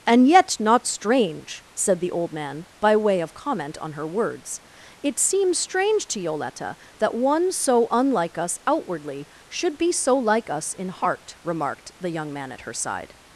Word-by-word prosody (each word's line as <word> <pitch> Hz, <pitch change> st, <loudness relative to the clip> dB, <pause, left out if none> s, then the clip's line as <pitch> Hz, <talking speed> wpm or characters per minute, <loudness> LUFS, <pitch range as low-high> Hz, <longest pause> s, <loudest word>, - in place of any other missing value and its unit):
"And 240 Hz, +2 st, +8 dB
yet 365 Hz, +4 st, +7 dB
not 230 Hz, +3 st, +4 dB
strange," 215 Hz, -, 0 dB
said 190 Hz, -3 st, +2 dB
the 180 Hz, 0 st, -3 dB
old 170 Hz, -2 st, -4 dB
man, 150 Hz, +1 st, -8 dB
by 215 Hz, 0 st, +5 dB
way 210 Hz, -4 st, +3 dB
of 160 Hz, -1 st, -7 dB
comment 155 Hz, -, -6 dB
on 160 Hz, -1 st, -10 dB
her 150 Hz, +1 st, -7 dB
words. 215 Hz, +9 st, -4 dB, 0.4 s
"It 285 Hz, 0 st, -2 dB
seems 380 Hz, -4 st, +4 dB
strange 400 Hz, +1 st, +1 dB
to 215 Hz, -, -3 dB
Yoletta 155 Hz, -5 st, -6 dB, 0.2 s
that 215 Hz, -, +1 dB
one 295 Hz, +10 st, +2 dB
so 245 Hz, -8 st, +3 dB
unlike 235 Hz, -9 st, +1 dB
us 170 Hz, +2 st, -2 dB
outwardly 160 Hz, -, -3 dB, 0.2 s
should 345 Hz, -4 st, -3 dB
be 340 Hz, +2 st, +2 dB
so 270 Hz, -7 st, +3 dB
like 220 Hz, -3 st, +1 dB
us 150 Hz, +2 st, -3 dB
in 185 Hz, 0 st, -8 dB
heart," 180 Hz, -1 st, -4 dB
remarked 160 Hz, -3 st, -5 dB
the 180 Hz, -1 st, -5 dB
young 155 Hz, -3 st, -7 dB
man 135 Hz, -2 st, -9 dB
at 120 Hz, -, -14 dB
her -, -, -11 dB
side. -, -, -5 dB
215 Hz, 180 wpm, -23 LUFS, 160-270 Hz, 0.4 s, And